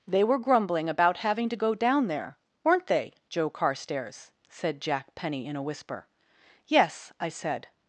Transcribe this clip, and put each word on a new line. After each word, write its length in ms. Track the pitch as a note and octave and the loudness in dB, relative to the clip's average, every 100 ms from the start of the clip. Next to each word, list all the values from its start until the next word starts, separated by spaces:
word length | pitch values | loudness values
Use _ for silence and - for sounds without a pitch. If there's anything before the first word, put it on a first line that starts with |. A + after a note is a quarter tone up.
| - | 0
"They 160 | F#3+ | 2
were 160 | G#3+ C4+ | 4 2
grumbling 500 | B3 B3 G3 E3+ E3 | 4 2 4 -2 0
about 280 | D#3 F3 F3+ | 4 4 4
having 320 | G#3+ G#3+ A#3 | -2 -2 -2
to 60 | |
go 200 | A3+ A3 | -2 -2
down 320 | G#3+ A#3 C#4+ A3 | 0 2 2 0
there, 300 | D3 F#2+ - _ _ | -4 -6 -14 _ _
weren't 240 | D#4 F4+ - | 2 2 2
they, 260 | E3 G#2 _ _ | 0 0 _ _
Joe 200 | E3+ D#3 | -2 -2
Carstairs," 800 | - D#3 C3+ - C#3 A#2 - - _ _ | 0 -2 -2 -6 -8 -8 -16 -20 _ _
said 320 | - E3+ C#3+ | -6 -6 -4
Jack 340 | D#3 C3+ - | -4 -4 -6
Penny 320 | - E3 C#3 B2+ | -10 -6 -6 -6
in 100 | C#3+ | -6
a 60 | |
whisper. 440 | C#3 D3 - - _ _ _ _ _ _ _ | -6 -8 -10 -12 _ _ _ _ _ _ _
"Yes," 460 | D4+ E3 - - _ | 4 4 -2 -20 _
I 80 | E3+ | -8
said. 400 | - D#3+ B2 - _ | -6 -6 -6 -8 _